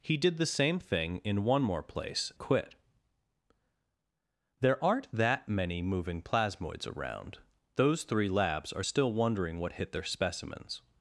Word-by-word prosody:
He 160 -1 +1
did 175 +2 +3
the 165 - +2
same 160 +2 +3
thing 85 - -1
in 100 -1 0
one 130 +5 +4
more 90 - 0
place - - -3
quit. - - 0 1.8
There 130 +1 +4
aren't 215 +10 +3
that 115 +3 +2
many 90 -4 -1
moving 90 -2 -3
plasmoids 110 -2 -1
around. - - -8 0.4
Those 150 +4 +4
three 110 -7 +1
labs 95 -5 +1
are 95 - -5
still 125 +5 +2
wondering 105 -7 0
what 85 0 -4
hit - - -6
their - - -4
specimens." - - -4
110 Hz, 145 wpm, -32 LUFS, 90-140 Hz, 1.8 s, one